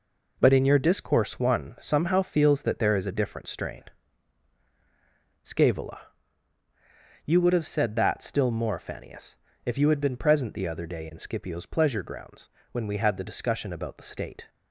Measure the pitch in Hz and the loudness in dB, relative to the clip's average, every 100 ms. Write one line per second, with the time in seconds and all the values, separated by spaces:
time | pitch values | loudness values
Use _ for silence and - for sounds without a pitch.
0 | _ _ _ _ 127 135 135 143 151 202 | _ _ _ _ 4 6 6 4 4 0
1 | - 131 104 - 127 107 69 113 - 147 | 2 0 0 -2 0 0 -4 -12 -2 0
2 | 175 190 190 151 147 143 - - 107 101 | 2 0 0 2 4 4 0 0 2 2
3 | 98 101 104 - - - 85 57 - _ | 0 -2 -4 -4 -12 -8 -8 -8 -20 _
4 | _ _ _ _ _ _ _ _ _ _ | _ _ _ _ _ _ _ _ _ _
5 | _ _ _ _ - - 139 95 53 - | _ _ _ _ -8 2 2 2 -8 -12
6 | - _ _ _ _ _ _ _ _ _ | -18 _ _ _ _ _ _ _ _ _
7 | _ - - 175 175 175 151 - 120 110 | _ -16 2 4 4 2 0 -2 0 2
8 | 98 - - 143 127 113 113 87 - 76 | 0 0 -2 0 2 2 -2 -2 -6 -12
9 | - - - _ _ _ - 120 147 151 | -12 -18 -20 _ _ _ -6 0 2 2
10 | 139 127 151 151 120 - 90 82 82 82 | 0 0 2 2 2 -4 -4 -4 -8 -8
11 | 80 82 - - 92 85 - 165 156 113 | -10 -10 -8 -6 -6 -8 -4 0 0 0
12 | - 62 - - - _ _ 123 107 101 | -6 -10 -12 -20 -20 _ _ -6 -4 0
13 | 107 95 92 - - 113 98 85 76 - | 0 0 -8 -6 -4 -4 -4 -6 -8 -8
14 | - - 87 - - _ _ | -12 -8 -8 -8 -20 _ _